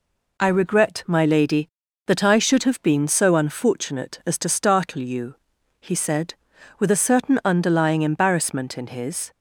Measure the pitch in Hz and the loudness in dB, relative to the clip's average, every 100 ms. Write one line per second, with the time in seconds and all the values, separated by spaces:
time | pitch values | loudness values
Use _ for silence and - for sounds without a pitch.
0 | _ _ _ _ 190 190 185 214 214 - | _ _ _ _ 0 2 2 2 2 -2
1 | - 170 156 156 147 151 151 _ _ _ | -2 0 2 2 2 0 -4 _ _ _
2 | - 185 202 214 - 262 262 247 175 147 | -4 0 4 2 4 0 0 0 0 0
3 | 147 - 196 165 151 - 240 - - 135 | 0 2 2 2 0 0 -2 0 -6 -8
4 | - - - - 175 - 214 190 175 - | -10 -8 -6 -4 -4 -2 0 0 -2 -8
5 | 127 123 120 - _ _ _ _ - 175 | -6 -6 -8 -14 _ _ _ _ -6 -4
6 | - 151 170 - _ _ - _ 185 202 | -2 -2 -4 -12 _ _ -20 _ 0 0
7 | - 254 - 262 196 175 180 165 160 156 | 2 2 2 0 2 0 2 2 2 0
8 | 156 151 190 175 - 135 127 - 120 123 | 0 0 0 0 -2 -6 -8 -10 -12 -10
9 | 123 175 - _ | -8 -8 -12 _